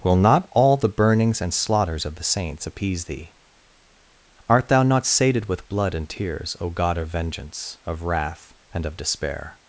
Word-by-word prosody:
Will 90 0 +4
not 110 - +5
all 135 +3 +6
the 125 -5 +1
burnings 110 +2 +3
and 90 -1 -4
slaughters 85 -5 0
of 75 +1 -8
the 85 - -14
saints 85 -5 -1
appease 95 -4 -5
Thee? 85 - -12 1.1
Art 120 +2 +4
Thou 130 -1 +6
not 130 0 +3
sated 130 -5 +4
with 90 -2 -6
blood 100 -2 -2
and 80 -1 -6
tears, - - -6
O 85 - -5
God 85 0 -1
of 80 -1 -5
vengeance, 80 -2 -7
of 85 0 -7
wrath, 85 -3 -4 0.2
and 85 -1 -5
of 75 +2 -7
despair! - - -4
90 Hz, 180 wpm, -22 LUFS, 85-110 Hz, 1.1 s, all